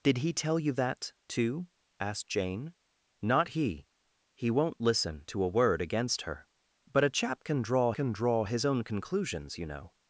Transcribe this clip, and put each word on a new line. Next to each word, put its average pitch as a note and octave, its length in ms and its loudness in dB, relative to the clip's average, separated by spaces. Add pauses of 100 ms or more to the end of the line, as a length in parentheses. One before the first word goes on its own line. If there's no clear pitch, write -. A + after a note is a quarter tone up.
"Did C3 160 4
he D#3+ 140 0
tell D#3+ 260 0
you D3+ 140 0
that, B2+ 400 -2 (140)
too?" B2+ 400 0 (320)
asked G2+ 280 -4
Jane. G2 460 -2 (480)
"Not C3+ 280 2
he. A2 360 -2 (480)
He A#2 160 -2
won't D3 300 2
listen G#2+ 460 0
to G2 180 -2
a F2+ 40 2
word F#2+ 340 4
against A2 400 -2
her. - 260 -10 (420)
But C#3 140 4
a C#3+ 60 2
chap - 340 -4
can D3 180 0
draw A#2+ 300 2
can C3 200 -2
draw A2+ 320 2
his A#2 220 -2
own C3+ 180 0
conclusions, G2+ 760 -4
you E2+ 80 -6
know." D2 280 -10 (160)